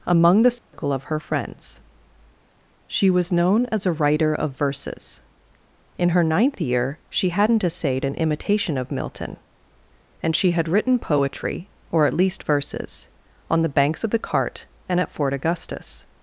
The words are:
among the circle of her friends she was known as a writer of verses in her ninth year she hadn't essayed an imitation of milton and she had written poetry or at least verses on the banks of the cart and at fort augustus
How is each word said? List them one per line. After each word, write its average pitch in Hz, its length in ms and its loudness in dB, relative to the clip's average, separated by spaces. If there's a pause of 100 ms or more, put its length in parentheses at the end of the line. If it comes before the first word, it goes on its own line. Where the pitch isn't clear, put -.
among 175 340 6
the 240 100 6
circle - 400 -6
of 135 140 -2
her 156 140 -2
friends - 640 -6 (1040)
she - 240 2
was 180 200 0
known 185 360 4
as - 180 -2
a 175 80 2
writer 151 400 2
of 147 240 -4
verses - 640 -4 (760)
in 175 120 2
her 170 120 2
ninth 175 360 2
year 127 400 -2 (100)
she - 200 -2
hadn't 208 340 2
essayed 139 400 -2
an 143 120 -2
imitation 160 600 0
of 127 140 -4
milton - 460 -6 (880)
and 160 120 0
she 175 180 2
had 160 140 0
written 220 300 2
poetry - 720 -2 (220)
or 156 160 4
at 135 80 0
least 180 280 0
verses - 680 -4 (420)
on 165 100 4
the 165 80 2
banks 143 340 0
of 208 80 -2
the 226 80 0
cart - 460 -4 (220)
and 180 120 0
at 180 120 -2
fort 139 220 -2
augustus - 720 -6 (180)